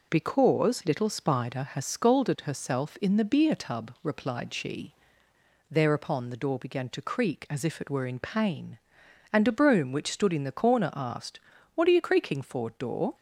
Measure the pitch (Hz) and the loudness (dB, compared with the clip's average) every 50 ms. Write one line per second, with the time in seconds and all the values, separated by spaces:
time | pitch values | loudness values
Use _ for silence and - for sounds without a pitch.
0 | _ _ - 160 _ - - 277 262 196 127 117 - 208 247 - - - 147 - | _ _ 0 0 _ 0 2 4 6 6 6 4 2 0 0 0 0 -2 0 0
1 | 220 214 - - _ 175 139 123 117 120 120 127 139 - - 151 - - - - | 0 -2 -4 -2 _ 0 0 2 0 -4 -6 -8 -8 -6 -6 -8 -6 -6 -6 2
2 | - 233 254 277 247 185 151 - - 151 135 - - - 139 123 143 156 - - | 4 4 4 4 2 0 -2 -2 -4 -8 -8 -8 -4 -2 -2 -2 -2 -4 -6 -2
3 | - 185 196 214 226 208 - 285 311 311 226 - - - 123 113 110 117 - _ | 0 2 2 2 2 2 2 4 4 2 2 -2 -4 -8 -8 -8 -8 -12 -16 _
4 | - 156 135 - - 139 120 123 123 117 - - - - - - - - _ _ | -6 -6 -6 -4 -6 -6 -6 -6 -8 -8 -8 -8 -8 -8 -8 -8 -12 -14 _ _
5 | _ _ _ _ _ _ _ _ _ _ _ _ _ _ 143 160 156 151 151 143 | _ _ _ _ _ _ _ _ _ _ _ _ _ _ 2 2 4 4 2 0
6 | - - 156 131 120 123 123 117 - 139 135 127 - 131 - 135 127 120 - - | 0 -4 -4 -4 -2 -6 -6 -4 -2 -2 -2 -4 -6 -6 -6 -6 -6 -6 -8 -10
7 | - - - - 247 185 131 _ - _ 147 139 160 160 - - - - 139 135 | -8 -6 -2 0 0 0 -2 _ -8 _ -6 -2 -2 -4 -4 -4 -8 -6 -4 -4
8 | 131 127 123 123 - - - 220 220 202 151 123 117 117 113 - _ _ _ _ | -4 -4 -6 -8 -8 -4 -2 -2 -2 -2 -2 -6 -10 -14 -16 -18 _ _ _ _
9 | - - - _ _ _ - 214 214 247 233 - 294 294 254 185 139 127 131 151 | -20 -20 -20 _ _ _ 2 4 4 4 4 6 6 6 6 4 2 0 -2 -4
10 | - - - - 208 196 170 147 139 135 - - - 233 254 247 185 139 - - | -4 -6 -2 0 0 0 2 0 -2 -4 -4 0 2 4 4 4 2 -2 -2 -6
11 | 135 120 - - - - - - _ - - - _ _ _ - 339 349 349 349 | -6 -6 -6 -8 -10 -14 -18 -18 _ -20 -20 -20 _ _ _ 2 4 6 6 4
12 | - - 381 359 - - - 139 131 - - 131 113 113 - _ 131 117 107 101 | 4 4 2 2 2 0 -4 -4 -4 -6 -6 -4 -4 -4 -6 _ -6 -4 -2 -2
13 | 165 220 - _ | -2 -2 -2 _